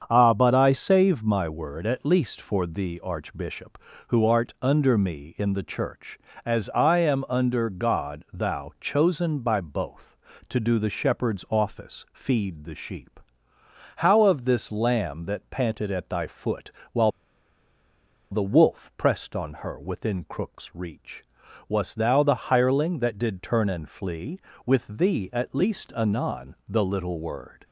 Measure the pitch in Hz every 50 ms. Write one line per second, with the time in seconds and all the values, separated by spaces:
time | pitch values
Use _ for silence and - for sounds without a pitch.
0 | - - 117 123 123 117 113 104 127 123 123 131 135 135 135 - - - 190 190
1 | 190 196 165 113 110 107 104 98 87 80 78 82 78 73 71 80 90 110 127 -
2 | - 143 175 185 127 - - - - - 104 98 90 85 80 101 98 87 85 87
3 | - 92 87 78 76 - - 85 87 87 - - - - _ - - - - -
4 | - _ 120 117 110 110 117 117 120 - - _ - 131 147 151 139 135 120 107
5 | 98 92 80 71 73 80 - - 104 101 98 98 92 - - - 104 65 - _
6 | - - - _ _ - - - _ 117 117 113 101 - - 120 131 156 175 175
7 | 170 156 139 135 135 - 127 127 127 127 120 120 117 110 95 90 117 117 107 85
8 | 73 71 73 78 - _ - 90 107 98 82 71 71 73 - _ - - - 143
9 | 156 180 170 - 175 165 156 143 117 120 110 101 90 76 - 98 90 - - -
10 | - _ _ _ _ - - - - _ - 127 107 117 117 110 104 107 - -
11 | - 139 120 _ 127 117 107 95 - _ 110 107 107 101 - - - - - -
12 | - _ _ - - - 131 113 101 98 85 76 73 82 78 - - - 101 78
13 | 67 - _ - - _ _ _ _ _ _ _ _ _ _ - - - - -
14 | - 175 202 220 214 202 175 135 117 127 123 113 - - 110 104 113 120 123 113
15 | 92 78 71 82 85 85 101 101 _ _ - - 127 113 110 - 107 98 98 90
16 | - _ 90 87 82 78 - - - 117 - - - - _ - - - _ 117
17 | 113 107 - _ _ _ _ _ _ _ _ _ _ _ _ _ _ _ _ _
18 | _ _ _ _ _ _ 98 107 101 98 110 156 170 - - - - - _ -
19 | - 143 117 - - - - 98 82 76 73 - - 87 76 - - 90 90 -
20 | - 113 101 90 78 _ - - 98 - _ - - - - 85 90 85 76 -
21 | _ - - - _ _ _ _ - - - - - _ 107 104 98 - - 110
22 | 110 117 131 143 147 143 131 - - - 131 123 123 131 135 139 151 170 180 135
23 | 117 120 104 101 120 113 98 90 - - 120 113 107 101 92 85 76 - - -
24 | 101 92 85 80 82 123 180 - _ - - - - - 135 123 - - 107 110
25 | 175 208 190 117 95 92 - 120 123 - - 135 180 226 202 - - - - -
26 | 113 107 101 120 156 151 127 123 64 - - _ _ - 98 113 101 92 98 95
27 | 85 90 87 80 80 80 73 67 62 - - _ - _